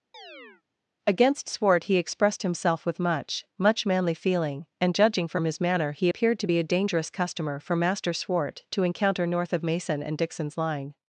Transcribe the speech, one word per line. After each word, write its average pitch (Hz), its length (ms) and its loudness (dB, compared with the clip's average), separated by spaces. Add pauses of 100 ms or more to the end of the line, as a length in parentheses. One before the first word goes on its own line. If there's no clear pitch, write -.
(1080)
Against 233 420 2
Swart 185 360 2
he 190 120 2
expressed - 460 0
himself 175 420 -2
with 170 140 -4
much 170 460 -2 (120)
much 208 280 2
manly 185 280 2
feeling, 160 520 -2 (140)
and 180 160 2
judging 202 320 2
from 165 180 -2
his 160 140 -2
manner 175 320 0
he 175 180 0
appeared 226 340 2
to 202 80 -4
be 170 140 2
a 170 60 2
dangerous 180 460 0
customer 156 480 -4
for 175 180 -2
master 175 360 0
Swart 165 580 -2
to 190 140 0
encounter 180 420 0
north 175 260 0
of 160 100 0
Mason 160 400 -2
and 156 140 -4
Dixon's 156 400 -4
line. 147 380 -4 (160)